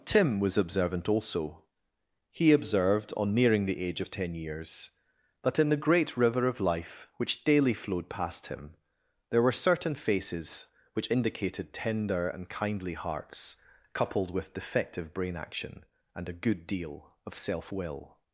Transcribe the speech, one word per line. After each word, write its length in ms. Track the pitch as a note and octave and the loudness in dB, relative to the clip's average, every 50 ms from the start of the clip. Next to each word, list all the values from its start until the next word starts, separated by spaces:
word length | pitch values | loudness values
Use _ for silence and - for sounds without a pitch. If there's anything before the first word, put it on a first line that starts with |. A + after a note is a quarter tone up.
| _ | _
Tim 340 | - - G#3+ F#3+ C#3 G#2+ G2 | 4 4 4 4 4 2 2
was 180 | G2+ G2 - | 2 2 2
observant 500 | G#2+ F#2+ E2+ F2+ F#2+ F2+ E2+ E2+ F2 E2+ | 2 0 2 0 0 0 0 0 -2 0
also. 580 | - G#2+ A2 - - - F2+ D#2 D2+ D#2 - _ _ _ _ _ _ _ _ _ _ _ _ _ _ | 0 0 0 0 0 0 0 -2 -4 -8 -14 _ _ _ _ _ _ _ _ _ _ _ _ _ _
He 200 | _ - E3+ D#3 | _ 2 6 6
observed, 640 | D3+ D3 C3 G#2 A2 G2 F2+ F#2+ G2+ G#2+ G#2+ - - | 6 6 4 2 2 4 4 4 2 2 0 -4 -4
on 180 | - G#2 G2+ G#2 | -2 0 2 4
nearing 320 | A#2+ B2+ A#2+ A2 G#2 G2 | 4 6 6 4 4 2
the 160 | F#2+ F2 D2+ | 0 -2 -2
age 200 | F2+ F2+ F2 - | -4 -4 -4 -4
of 100 | F#2+ - | -6 -6
ten 240 | - G2 F#2 F2 E2+ | -4 -4 -4 -4 -4
years, 580 | E2 D#2+ D#2 D#2 D#2+ D#2+ - - - - - _ _ _ _ _ _ _ _ _ _ | -6 -6 -6 -6 -6 -6 -4 -2 -2 -4 -4 _ _ _ _ _ _ _ _ _ _
that 180 | - B2+ - - | -2 2 4 4
in 100 | D3+ D3 | 4 4
the 140 | D3+ C#3+ - | 2 2 4
great 320 | D#3 E3+ F3 D#3 - - | 4 4 4 2 0 2
river 300 | B2 B2 A#2 A#2 B2+ B2 | 4 4 4 4 2 0
of 120 | B2+ A#2+ - | 0 0 2
life 480 | G2 F2+ E2+ E2+ E2+ - - - - _ _ | 0 2 2 0 -4 -10 -14 -16 -18 _ _
which 260 | _ B2 - - - - | _ -2 -2 -2 0 4
daily 300 | D#3 D3 D3 C#3 B2+ A2 | 4 6 6 6 4 2
flowed 360 | - - - F#2 F2 E2 _ | 0 -2 -4 -4 -4 -4 _
past 380 | - - F2 E2+ - - - | -4 -4 -2 -2 0 -2 -2
him, 280 | - C#2 C2 C#2+ D2+ D#2+ _ _ _ _ _ _ _ _ _ _ _ | -4 -8 -10 -10 -16 -18 _ _ _ _ _ _ _ _ _ _ _
there 120 | B2 A#2 | 2 4
were 100 | A#2 B2+ | 4 4
certain 440 | A#2+ - - F#3 F3+ - - E3 D3 | 4 4 4 4 2 2 0 -6 -6
faces 720 | - - - G#2 F#2 - - F2+ E2+ D#2+ - - - - _ _ _ _ _ _ | -4 0 0 0 2 0 -2 -2 -2 -2 0 -2 -2 -2 _ _ _ _ _ _
which 180 | A2 G#2 - | -6 -4 -2
indicated 640 | A#2+ B2+ A2+ A2 - - G2+ F#2 - - F2+ - - | -2 0 0 -2 -2 -2 -4 -4 -4 -6 -8 -8 -8
tender 540 | - - A2+ A2 A2 G#2+ G2 F#2+ F2+ F2 | -6 -4 -4 -4 -2 -2 -2 -2 -2 -2
and 220 | F2 - E2+ F2+ - | -4 -6 -8 -12 -12
kindly 440 | - - G#2+ G#2 G#2+ G2 F#2 F2+ E2 | -6 -4 -4 -4 -4 -4 -6 -8 -8
hearts, 640 | - - E2+ D#2 D2 - - - - - - - _ _ _ _ _ _ _ _ | -6 -6 -6 -6 -6 -8 -4 -2 0 0 0 -2 _ _ _ _ _ _ _ _
coupled 380 | - B2 - - G#2+ F#2+ F2 | -4 -4 0 0 -2 -2 0
with 220 | F2+ F#2+ - - _ | -4 -6 -6 -6 _
defective 600 | F#2+ - - - B2 - - - - E2 D#2+ - | -10 -10 -2 -2 -2 -2 -2 -8 -10 -10 -8 -6
brain 220 | F#2+ F#2 F2+ F2 | -6 -6 -4 -6
action, 480 | E2 - - - - - - - - - _ _ _ _ _ _ | -8 -10 -8 -8 -10 -10 -10 -14 -18 -20 _ _ _ _ _ _
and 120 | F2 F2 | -10 -10
a 60 | F2+ E2+ | -10 -10
good 320 | F2 - A#2 G#2+ E2+ E2 | -2 -2 -2 -2 -2 -4
deal 480 | - G2+ F2+ E2+ D2+ D2 - - - _ _ _ | -6 -6 -6 -6 -8 -12 -14 -18 -20 _ _ _
of 80 | - - | -4 0
self 380 | - - - F#2 E2+ - - | 0 0 0 0 -4 -6 -8
will. 480 | G2+ F#2+ F2+ E2 C#2+ C#2 D2 - _ _ _ _ | -8 -6 -6 -6 -8 -10 -12 -18 _ _ _ _